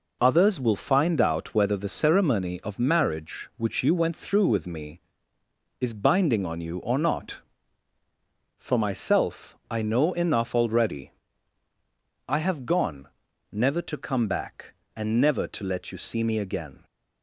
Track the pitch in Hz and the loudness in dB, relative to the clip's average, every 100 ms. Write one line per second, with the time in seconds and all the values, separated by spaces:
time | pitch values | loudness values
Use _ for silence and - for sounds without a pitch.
0 | _ _ 123 143 202 175 120 101 - 135 | _ _ 4 4 2 2 0 0 2 2
1 | 165 156 92 80 - 110 101 101 98 - | 2 2 2 0 0 0 2 0 -2 0
2 | 151 180 180 107 90 90 - 104 127 165 | 2 4 4 2 0 -4 -6 -2 0 2
3 | 113 78 80 - - - 113 - 131 175 | 0 -2 -8 -12 -14 -4 -4 0 0 2
4 | 165 165 - 202 190 101 85 80 76 78 | 0 -2 0 2 4 2 -2 -8 -10 -14
5 | _ _ _ _ _ _ _ _ 123 110 | _ _ _ _ _ _ _ _ -4 0
6 | 131 185 180 110 90 82 82 87 110 131 | 2 2 2 2 0 -4 -4 -6 -2 0
7 | 160 80 - - _ _ _ _ _ _ | 0 -2 -6 -16 _ _ _ _ _ _
8 | _ _ _ _ _ _ - 120 104 98 | _ _ _ _ _ _ -2 0 2 0
9 | - 202 95 - - - _ 113 107 117 | 2 2 2 -4 -18 -20 _ -4 0 2
10 | 160 175 175 120 117 120 117 117 110 73 | 2 0 0 0 2 0 2 2 0 -2
11 | - _ _ _ _ _ _ _ _ _ | -12 _ _ _ _ _ _ _ _ _
12 | _ _ - 147 165 156 123 180 107 69 | _ _ -4 -2 0 -4 0 0 0 -6
13 | - _ _ _ _ 101 127 151 - 143 | -18 _ _ _ _ 0 0 0 -6 -8
14 | - 127 107 87 - - - _ _ - | -2 0 0 -2 -4 -14 -20 _ _ -6
15 | 107 117 143 120 85 - 95 92 - 92 | 0 2 2 2 -4 -4 -4 -4 -6 -6
16 | - 113 113 110 98 95 76 67 _ _ | -4 -2 0 -2 -2 -4 -6 -14 _ _
17 | _ _ | _ _